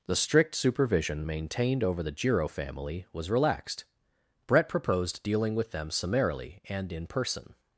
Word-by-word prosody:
The - - 0
strict 155 +1 +5
supervision 105 - +1
maintained 95 +12 -1
over 90 -4 0
the 75 - -4
Jiro 70 - +1
family 70 +6 -7
was 80 +2 -7
relaxed. 130 +7 +1 0.6
Brett - - +6
proposed 90 -1 -1
dealing 110 +1 0
with 115 0 -1
them 80 -4 -6
summarily - - -1
and 95 -2 -5
in 85 0 -7
person. - - -4
90 Hz, 145 wpm, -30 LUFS, 80-115 Hz, 0.6 s, Brett